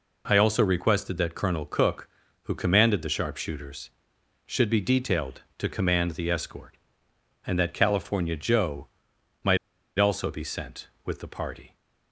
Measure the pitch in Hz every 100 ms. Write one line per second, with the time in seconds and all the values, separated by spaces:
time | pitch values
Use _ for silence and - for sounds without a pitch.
0 | _ _ - 101 107 113 101 90 - 101
1 | - 87 85 - 98 82 73 - 110 -
2 | - _ _ _ - 95 92 98 113 101
3 | 78 - 78 73 - 73 71 73 - _
4 | _ _ _ _ _ - 110 110 92 131
5 | 127 87 69 - _ _ 98 - 92 87
6 | 85 80 85 85 - 78 - _ _ _
7 | _ _ _ _ - 90 85 - 104 101
8 | - 98 85 80 - 117 85 71 - _
9 | _ _ _ _ 98 95 _ _ _ -
10 | 104 98 85 80 78 - 73 - - _
11 | - 85 - - 73 - - _ _ _
12 | _